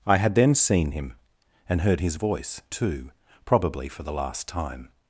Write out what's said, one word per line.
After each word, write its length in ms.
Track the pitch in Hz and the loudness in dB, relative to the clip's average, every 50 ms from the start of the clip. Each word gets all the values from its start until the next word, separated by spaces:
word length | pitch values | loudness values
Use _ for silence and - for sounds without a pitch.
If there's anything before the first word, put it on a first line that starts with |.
| _ | _
I 120 | 104 98 | 4 4
had 180 | 95 104 110 95 | 4 4 4 4
then 200 | 117 123 143 143 | 6 6 6 4
seen 380 | - - - 104 90 80 73 | 2 2 2 4 2 2 0
him, 240 | 71 76 69 65 - _ _ _ _ _ _ _ _ _ _ - | -2 -6 -8 -10 -12 _ _ _ _ _ _ _ _ _ _ -2
and 120 | 92 87 | 0 2
heard 200 | 82 107 92 78 | 4 2 2 2
his 140 | 87 87 80 | 0 -4 -2
voice, 480 | 78 - 107 98 80 - - - - _ _ | -2 -2 -2 -4 -4 -6 -12 -14 -16 _ _
too, 420 | - - 123 101 76 69 64 67 _ _ _ _ _ _ _ | -6 -4 -2 -2 -2 -4 -8 -14 _ _ _ _ _ _ _
probably 420 | - 127 107 90 82 71 69 67 | 2 2 2 2 0 -4 -6 -10
for 160 | 67 - - 71 | -10 -10 -10 -10
the 100 | 73 76 | -6 -6
last 340 | 71 69 67 - - - | -4 -6 -6 -8 -10 -12
time. 420 | - - 87 78 69 65 67 65 - _ _ _ | -8 -6 -6 -6 -6 -8 -12 -16 -18 _ _ _